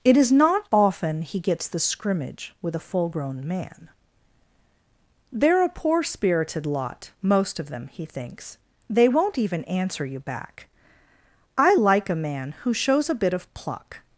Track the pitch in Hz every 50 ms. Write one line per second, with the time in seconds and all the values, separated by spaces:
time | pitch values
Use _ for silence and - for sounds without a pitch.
0 | _ 254 247 285 277 233 262 277 302 320 359 415 - _ - 208 208 196 180 -
1 | - 160 156 156 160 - - 190 170 190 170 - - - - 190 - - - -
2 | - 208 190 175 170 - - - - - _ _ - 170 160 160 - - - 185
3 | 170 170 160 160 143 135 131 131 135 160 185 185 151 - - - 165 - _ _
4 | _ _ _ _ _ _ _ _ _ _ _ _ _ _ _ _ _ _ _ _
5 | _ _ _ _ _ _ - 220 254 311 359 370 370 349 359 - - 311 320 339
6 | 311 - - - - 185 175 165 160 160 - 160 147 151 143 139 131 123 - _
7 | - - _ _ - 190 202 196 196 - - - 143 143 139 120 123 139 _ -
8 | 160 151 _ 143 123 120 - - - - - _ _ _ _ _ _ - 214 226
9 | 240 254 247 302 370 415 - 269 220 185 175 165 - - 185 185 185 185 - -
10 | 147 135 135 131 - - 127 117 - - _ - - _ _ _ _ _ _ _
11 | _ _ _ _ _ _ _ _ _ _ _ - 269 349 415 359 214 196 196 202
12 | 208 - 175 160 156 147 143 135 131 139 156 - - 247 226 - - - 269 294
13 | 294 - 311 226 202 180 180 175 - _ _ - - - 120 - - _ - -
14 | _ _ _